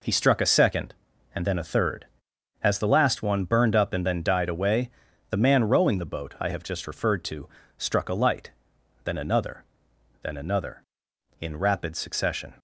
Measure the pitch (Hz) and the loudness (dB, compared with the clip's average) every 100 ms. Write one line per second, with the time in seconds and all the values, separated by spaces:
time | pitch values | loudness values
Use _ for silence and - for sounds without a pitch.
0 | - - 135 110 104 - 117 87 - - | -2 2 2 2 2 4 4 2 -6 -14
1 | _ _ _ - 90 90 80 117 85 - | _ _ _ -4 -2 -2 0 0 0 -2
2 | - _ _ _ _ _ 107 101 107 143 | -16 _ _ _ _ _ 0 2 2 4
3 | 143 - 104 101 92 113 120 107 101 92 | 4 0 -2 0 2 2 4 4 2 0
4 | 90 87 85 92 87 85 98 113 127 _ | 0 0 0 0 0 0 0 0 -2 _
5 | _ _ _ 101 127 139 107 139 180 95 | _ _ _ 0 4 4 4 4 4 0
6 | 82 76 71 - 90 82 - 90 - - | -2 -6 -8 -6 -4 -4 -6 -8 -8 -2
7 | 113 98 - 76 71 - _ _ - 104 | 0 0 -4 -10 -12 -20 _ _ -2 -2
8 | - 92 120 87 - _ _ _ _ _ | -2 0 0 0 -10 _ _ _ _ _
9 | - 85 76 117 - - _ _ _ _ | -6 -4 0 0 -2 -12 _ _ _ _
10 | _ _ - 73 76 98 76 - _ _ | _ _ -10 -8 -2 -2 -4 -12 _ _
11 | _ _ _ _ 82 78 98 98 80 78 | _ _ _ _ -8 0 0 0 -4 -6
12 | - - 92 - - - | -8 -4 -4 -4 -12 -16